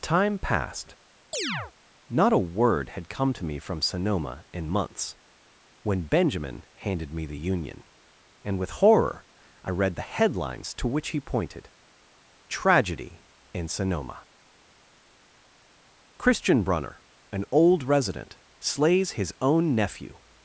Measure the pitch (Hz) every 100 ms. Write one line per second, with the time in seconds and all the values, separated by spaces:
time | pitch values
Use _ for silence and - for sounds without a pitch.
0 | - 165 208 202 - 95 62 - - -
1 | _ _ _ - 311 160 90 _ _ _
2 | _ 120 214 196 87 90 120 78 67 -
3 | 87 - 135 123 82 73 - 82 - 90
4 | 98 95 69 67 - 87 78 101 92 -
5 | - - _ _ _ _ _ _ 107 95
6 | 78 160 175 92 69 58 - - 107 90
7 | 76 80 78 71 85 92 69 - - _
8 | _ _ _ _ 104 98 92 - 202 208
9 | 78 - - _ - _ - 90 95 82
10 | - - 220 101 71 58 50 - 120 143
11 | - 147 - 127 90 - - _ _ _
12 | _ _ _ _ _ - 190 170 92 73
13 | 62 - _ _ _ 95 82 - 95 82
14 | 64 - - _ _ _ _ _ _ _
15 | _ _ _ _ _ _ _ _ _ _
16 | _ - 247 240 - 139 92 82 64 -
17 | _ _ _ 98 - 139 170 180 131 143
18 | 117 78 - - _ _ - - 156 185
19 | 190 - 92 - 131 165 170 113 101 -
20 | - - _ _